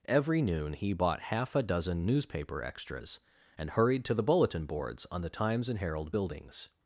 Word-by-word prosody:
Every 160 +3 +4
noon 80 - 0
he 100 +7 -2
bought 90 -2 +2
half 125 +5 -2
a 140 - +6
dozen 85 -4 -1
newspaper 130 - -1
extras - - -7 0.4
and 80 -1 -6
hurried 125 +5 +4
to 120 - +1
the 115 - +2
bulletin 85 -5 +4
boards - - -5
on 90 - -4
the 85 - -4
Times 115 +6 0
and 120 -4 -2
Herald 80 -4 -4
buildings. 95 0 -3
100 Hz, 185 wpm, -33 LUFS, 85-125 Hz, 0.4 s, a